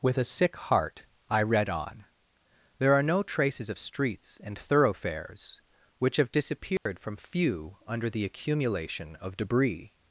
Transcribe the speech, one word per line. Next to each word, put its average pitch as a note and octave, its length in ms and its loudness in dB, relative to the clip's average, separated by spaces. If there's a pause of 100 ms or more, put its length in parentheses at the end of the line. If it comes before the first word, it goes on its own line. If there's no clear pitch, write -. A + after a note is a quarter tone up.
With B2+ 140 2
a B2+ 60 2
sick - 320 2
heart - 480 0 (260)
I G#2+ 140 2
read G#2+ 260 2
on: D#2+ 360 -8 (760)
"There C3+ 160 6
are C#3 80 4
no E3+ 180 2
traces C#3 480 -2
of G#2+ 80 -4
streets - 640 -4
and G#2 140 -8
thoroughfares, G2 1040 0 (380)
which B2+ 180 2
have C3+ 140 2
disappeared D3 680 -2
from G#2+ 200 -10
few G2 680 -2
under A#2 240 -4
the G#2 160 -2
accumulation F#2+ 920 -4
of F#2 200 -10
debris. A#2 560 0 (160)